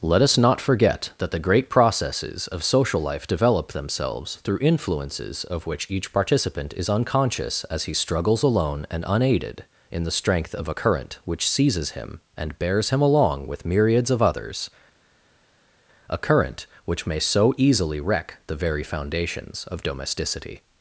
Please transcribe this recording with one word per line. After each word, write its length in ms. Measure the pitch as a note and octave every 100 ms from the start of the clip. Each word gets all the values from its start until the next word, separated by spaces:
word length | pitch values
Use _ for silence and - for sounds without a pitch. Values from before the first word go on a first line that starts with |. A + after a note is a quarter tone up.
Let 200 | E2 F2+
us 120 | C#3
not 240 | - A#2+ -
forget 520 | - A#2+ A2 - - -
that 100 | F2+
the 80 | E2+
great 320 | D2+ A#2 C3
processes 800 | C3 A#2 - C2+ - - - -
of 160 | F2
social 400 | - B2+ C3+ -
life 240 | D2 D2 -
develop 460 | E2+ A#2+ G2 -
themselves 640 | - C#2+ - C2+ A#1+ - -
through 140 | - G2
influences 840 | D3 E3 - D2+ C#2 - G1+ -
of 240 | - E2+ E2
which 240 | D2+ -
each 200 | G2 -
participant 640 | G2+ F#2+ C#3 - - D2
is 140 | - F2+
unconscious 760 | G#2 A#2+ C3+ C3 - A#1+ -
as 180 | - D#2+
he 100 | -
struggles 480 | D#2 - E2+ F2 A2
alone 460 | C#3+ G#2+ D2+ D2 D2
and 160 | E2+ E2+
unaided 580 | G#2 C3 G2+ - - - _ _
in 120 | E2+
the 80 | E2
strength 420 | - - F2+ D#2+
of 160 | - D#2+
a 40 |
current 460 | D2+ A#2 D#2+ B1 -
which 260 | - E2+ -
seizes 420 | - C#3 F2+ D2+
him 280 | - A1 - _ -
and 240 | D#2+ -
bears 300 | F2 G2+ G#2+
him 120 | C3+
along 460 | C#3+ D3 G#2 C#2 C2+
with 180 | C#2+ E2
myriads 460 | F#2+ A2 A#2 A#2
of 100 | B2
others, 480 | G#2 B1+ G#1+ - - _ _ _ _ _ _ _ _ _ _ _ _ _ -
a 80 | -
current 480 | - D3+ C2 - - -
which 200 | - E2+
may 140 | - D#2
so 340 | - G2+ A2 C3+
easily 440 | C#3 A#2 E2 D2+
wreck 360 | D2+ F#2+ - - -
the 80 |
very 280 | D#2 E2+ D2+
foundations 840 | D2 D#2+ C#2+ E2 E2+ - - - -
of 160 | F2
domesticity. 800 | D#2 C2+ C2+ - D#2 - - - _ _